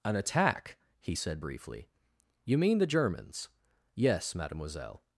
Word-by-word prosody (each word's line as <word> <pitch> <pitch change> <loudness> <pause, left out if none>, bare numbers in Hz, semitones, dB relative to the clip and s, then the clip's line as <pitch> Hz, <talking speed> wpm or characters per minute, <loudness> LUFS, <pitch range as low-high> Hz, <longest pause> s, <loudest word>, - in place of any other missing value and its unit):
"An 105 0 0
attack," 100 0 +2 0.2
he - - -5
said 75 - -3
briefly. 70 -2 -11 0.6
"You 130 +4 +3
mean 205 +7 +5
the 190 - +5
Germans?" 150 - -1 0.5
"Yes, - - +2
mademoiselle." 75 -1 -8
105 Hz, 130 wpm, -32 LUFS, -, 0.6 s, mean